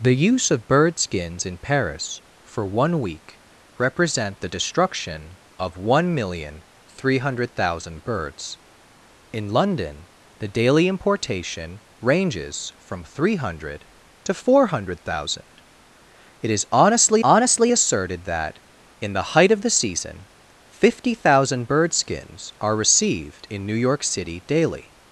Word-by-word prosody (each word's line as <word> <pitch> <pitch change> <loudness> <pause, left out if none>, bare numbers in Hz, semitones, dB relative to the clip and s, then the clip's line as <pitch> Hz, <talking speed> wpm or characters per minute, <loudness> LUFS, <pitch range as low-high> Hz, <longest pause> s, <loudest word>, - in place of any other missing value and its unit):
The 125 0 +5
use 220 - +3
of 140 -10 -1
bird 155 +5 +4
skins 90 0 -3
in 90 -1 -10
Paris 140 +5 -3 0.2
for 105 - -8
one 125 - 0
week 85 -8 -11 0.4
represent 130 - -1
the - - -7
destruction 80 +4 -3 0.2
of 95 -1 -7
one 140 - +1
million 85 - -7 0.2
three 135 0 -1
hundred 125 -3 -4
thousand 85 -2 -4
birds; - - -7 0.7
in 105 -2 -8
London 110 - -2 0.3
the 110 - -7
daily 130 - +3
importation 100 - -4 0.2
ranges 135 - -1
from 90 -3 -12
three 175 - -1
hundred 90 - -9 0.4
to 195 - -2
four 255 +6 +3
hundred 95 -3 -5
thousand. - - -6 0.8
It 115 - -4
is 105 -2 0
honestly 220 0 +6
honestly 230 +1 +5
asserted 95 - +1
that, 80 -3 -5 0.4
in 100 - -5
the 95 - -4
height 185 +7 +8
of 220 - +2
the 235 +1 +2
season, 95 -9 -2 0.4
fifty 235 +4 +1
thousand 135 - +3
bird 160 +6 +1
skins - - -4
are 105 0 -1
received 180 - +2
in 100 -2 -9
New 105 +1 -3
York 130 +5 0
City 85 +1 -3
daily. 155 +1 -2
125 Hz, 135 wpm, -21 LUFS, -, 0.8 s, height